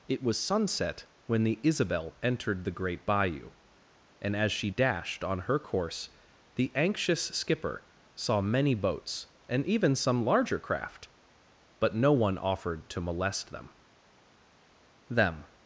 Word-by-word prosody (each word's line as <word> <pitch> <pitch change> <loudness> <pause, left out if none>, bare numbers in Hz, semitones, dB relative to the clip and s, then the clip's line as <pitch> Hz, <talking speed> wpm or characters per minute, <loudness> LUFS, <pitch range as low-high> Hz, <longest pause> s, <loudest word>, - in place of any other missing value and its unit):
It 130 0 -2
was 110 -3 +1
sunset 205 0 0 0.2
when 115 -3 +2
the 110 0 +1
Isabel 130 - +1
entered 110 -7 -1
the 95 -3 -4
great 90 -2 -4
bayou; 100 -8 0 0.7
and 100 0 -2
as 105 0 +2
she 105 0 -1
dashed 125 +6 0
on 95 -1 -2
her - - +1
course, - - -4 0.4
the 125 +1 0
anxious 175 +2 +2
skipper - - -2 0.3
saw 100 -1 +1
many 130 +6 +3
boats, 105 - -3 0.2
and 130 +3 +1
even 180 -7 +4
some 125 -2 +2
larger - - +3
craft, - - -5 0.7
but - - +2
no 140 +6 +6
one 105 -8 +3
offered 90 -4 -3
to 95 - -5
molest 90 +3 -2
them - - -14 1.3
them. 95 -11 +2
110 Hz, 140 wpm, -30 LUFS, 95-135 Hz, 1.3 s, no